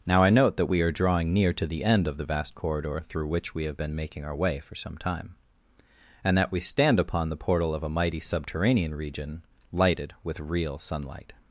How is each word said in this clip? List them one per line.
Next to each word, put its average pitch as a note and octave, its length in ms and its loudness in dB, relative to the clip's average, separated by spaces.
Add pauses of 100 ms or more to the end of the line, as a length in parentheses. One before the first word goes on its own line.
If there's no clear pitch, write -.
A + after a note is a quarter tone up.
Now F#2 180 6
I F#2+ 60 6
note A2+ 280 6
that F2+ 80 2
we F2 160 2
are E2+ 100 2
drawing E2+ 420 0
near F#2 200 4
to - 140 -4
the D#2 160 -6
end G#2+ 240 4
of C#2+ 100 -4
the D#2 80 -6
vast D2+ 300 -4
corridor D2+ 520 -4
through D#2 200 -4
which E2 260 -4
we D#2 120 -4
have D2+ 120 -6
been D2+ 180 -6
making D#2 300 -8
our D2 100 -6
way D#2 240 0
for - 160 -18
some - 220 -12
time, F2 380 -6 (880)
and F#2+ 140 4
that F#2+ 140 2
we F#2 80 -2
stand C3+ 400 2
upon E2 300 0
the D#2 80 -4
portal E2 380 0
of D2+ 80 -4
a D#2 60 -4
mighty E2 300 0
subterranean E2 760 0
region D2+ 480 -8 (280)
lighted E2+ 420 2 (100)
with E2 160 -6
real D2+ 400 -2
sunlight. - 540 -8 (160)